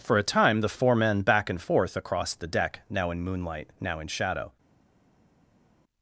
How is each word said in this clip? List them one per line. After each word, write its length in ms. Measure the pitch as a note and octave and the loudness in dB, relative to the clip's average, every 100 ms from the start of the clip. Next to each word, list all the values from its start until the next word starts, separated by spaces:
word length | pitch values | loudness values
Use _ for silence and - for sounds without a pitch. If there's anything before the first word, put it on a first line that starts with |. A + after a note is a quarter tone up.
For 160 | - G#2+ | 2 0
a 60 | |
time 380 | G2+ G#3+ F#3 A2 | 2 4 4 4
the 80 | G#2 | 0
four 260 | - B2+ | 2 2
men 260 | A#2 A2 G2+ | 4 4 2
back 260 | G2 G#2+ - | 4 2 2
and 140 | F2 | -6
forth 380 | - D#3+ F#2 F#2+ | 0 0 0 -4
across 360 | - F2+ - | -4 -4 -2
the 140 | - E2+ | -6 -4
deck, 360 | G2+ E2+ - _ | -2 -2 -6 _
now 220 | G2+ F2+ | -4 -2
in 100 | E2+ | -2
moonlight, 500 | F2 F#2 F2 D#2 - _ | -4 -4 -6 -8 -12 _
now 180 | F#2+ D#2+ | -6 -6
in 80 | D#2 | -8
shadow. 460 | - G2 D#2+ A1 _ _ _ _ _ _ _ _ _ _ _ _ _ _ _ | -4 -2 -2 -8 _ _ _ _ _ _ _ _ _ _ _ _ _ _ _